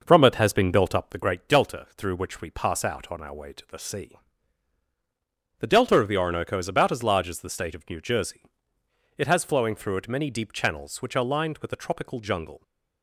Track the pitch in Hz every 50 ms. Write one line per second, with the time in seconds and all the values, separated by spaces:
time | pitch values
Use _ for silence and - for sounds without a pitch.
0 | _ - 170 170 139 120 - - 110 104 - 107 95 90 87 104 92 - - 92
1 | - _ - - - 101 90 - _ _ 147 143 127 - - - - _ _ -
2 | - 98 92 87 92 87 - - - 80 _ - - 101 87 - - 104 80 -
3 | - - 85 80 78 73 71 76 73 73 69 - _ _ - - - - - 101
4 | 82 - - _ _ _ _ _ _ _ _ _ _ _ _ _ _ _ _ _
5 | _ _ _ _ _ _ _ _ _ _ _ _ - 113 185 226 254 - 214 151
6 | 110 98 104 92 90 87 85 85 85 - 104 95 87 98 92 - 175 196 165 123
7 | 117 110 101 95 87 87 85 - - 87 - - 95 82 78 82 _ - 85 80
8 | - - 120 110 87 - - _ _ _ _ _ _ _ _ _ _ _ _ _
9 | _ _ _ - 147 135 170 175 - - 156 135 117 110 104 - - 107 95 95
10 | - - 120 139 156 147 107 117 110 - - - - 110 82 73 71 71 - -
11 | - 123 - 135 123 127 139 151 160 160 151 - - - - - - - 170 -
12 | - - - 123 107 98 101 87 80 73 69 - _ _ _ _ _ _ _ _